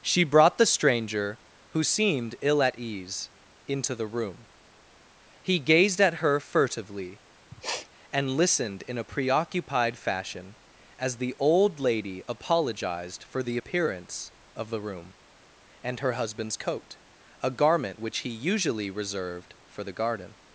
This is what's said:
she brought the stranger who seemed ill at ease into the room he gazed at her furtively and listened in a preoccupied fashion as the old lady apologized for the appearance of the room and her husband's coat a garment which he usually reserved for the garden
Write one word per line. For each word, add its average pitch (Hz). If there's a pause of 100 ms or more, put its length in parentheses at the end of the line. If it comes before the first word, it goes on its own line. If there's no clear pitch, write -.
she -
brought 151
the 226
stranger 110 (300)
who 156
seemed 139
ill 147
at 123
ease 98 (380)
into 139
the 110
room 110 (960)
he 185
gazed 175
at 170
her 147
furtively 101 (880)
and 135
listened 123
in 123
a 113
preoccupied 131
fashion 95 (420)
as 127
the 127
old 165
lady 104
apologized 107
for -
the 120
appearance 117 (240)
of 110
the 110
room 92 (680)
and 123
her 131
husband's 110
coat - (460)
a 131
garment 131
which 110
he 127
usually 117
reserved 95 (100)
for -
the 98
garden 107 (200)